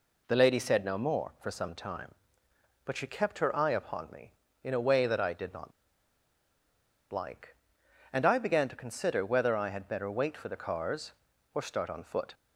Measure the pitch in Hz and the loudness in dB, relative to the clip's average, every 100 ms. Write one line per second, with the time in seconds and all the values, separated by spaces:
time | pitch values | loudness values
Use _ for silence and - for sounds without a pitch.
0 | _ _ - 120 131 123 - 110 98 98 | _ _ 0 6 8 6 2 2 2 -2
1 | 135 135 64 - 104 - 87 85 101 87 | 0 -2 -4 -8 -8 -6 -8 -6 -8 -8
2 | - - _ _ _ _ _ _ - - | -10 -20 _ _ _ _ _ _ -10 -8
3 | 135 - 104 - 147 143 151 110 - 92 | -8 -4 -4 0 0 2 2 0 -2 -8
4 | 80 - - _ _ _ 131 127 123 135 | -8 -16 -20 _ _ _ -4 0 4 4
5 | 123 110 95 87 92 90 - _ _ _ | 4 2 0 -2 -8 -8 -14 _ _ _
6 | _ _ _ _ _ _ _ _ _ _ | _ _ _ _ _ _ _ _ _ _
7 | _ 98 82 - - _ _ _ _ - | _ -6 -6 -12 -20 _ _ _ _ -20
8 | - 131 160 247 214 160 131 - 120 - | -4 2 4 4 2 2 2 -6 -10 -2
9 | 190 107 98 123 120 107 104 98 98 104 | 0 0 2 2 4 2 -2 -4 -6 -4
10 | 101 104 151 - 104 95 - 85 85 151 | -4 -2 -4 -4 -10 -6 -4 -2 -2 -4
11 | - _ _ _ _ 147 - - 87 80 | -8 _ _ _ _ -6 -2 -4 -2 -6
12 | 82 90 - - _ | -4 -4 -4 -14 _